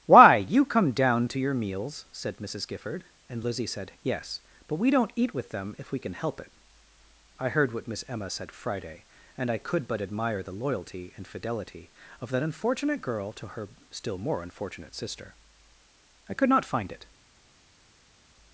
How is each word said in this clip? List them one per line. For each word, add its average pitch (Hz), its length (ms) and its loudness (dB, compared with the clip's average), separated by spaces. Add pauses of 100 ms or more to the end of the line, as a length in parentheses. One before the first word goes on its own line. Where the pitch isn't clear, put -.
"Why, 185 300 12
you 160 280 4
come 185 280 2
down 120 340 4
to 135 120 -4
your 135 140 0
meals?" 107 580 -4
said - 300 -8
Missus 101 240 -6
Gifford, 120 400 -10 (240)
and 117 140 -8
Lizzie 120 240 -2
said, - 260 -8 (100)
"Yes, - 380 -4 (260)
but 151 100 -4
we 220 140 2
don't 262 240 2
eat 240 200 -2
with 123 160 -6
them 101 280 -8
if - 140 -10
we 135 80 -4
can 95 140 -6
help - 260 -6
it." - 140 -18 (840)
I 131 120 -4
heard 127 240 0
what 107 140 -8
Miss 110 200 -8
Emma 107 220 -8
said 92 200 -10
Friday, 87 540 -8 (320)
and 127 140 -4
I 113 80 -2
could 165 280 -4
but 110 140 -4
admire 104 420 -4
the 92 140 -10
loyalty 95 640 -6
and 95 100 -12
fidelity 98 640 -8 (300)
of 113 80 -10
that 131 140 0
unfortunate 247 580 -2
girl 107 320 -4
to - 140 -14
her 104 200 -10 (220)
still 101 280 -6
more 110 240 -4
unfortunate 87 520 -10
sister. - 420 -12 (960)
I 190 40 -6
could 262 160 2
not 269 140 4
find 110 300 -4
it - 120 -18 (1500)